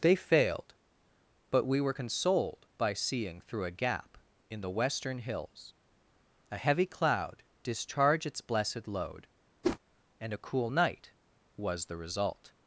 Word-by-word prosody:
They 170 +3 +9
failed; - - +3 0.8
but - - +5
we 135 +1 +3
were 140 -1 +2
consoled 135 - +1
by - - +2
seeing 95 -9 -2
through 105 -5 -5
a 90 - -4
gap 90 - -2 0.3
in 110 -1 -8
the 95 -1 -4
Western 130 +4 0
hills 115 -1 -8 0.8
a - - -3
heavy 180 +6 +4
cloud - - 0 0.2
discharge 145 +7 +3
its 150 - -4
blessed 110 -3 -1
load, - - -6 0.9
and 110 -1 -5
a - - -5
cool 125 -1 -1
night 170 +8 +2 0.4
was 90 -2 -2
the 85 - -8
result. 85 +5 -3
120 Hz, 135 wpm, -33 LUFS, 100-140 Hz, 0.9 s, They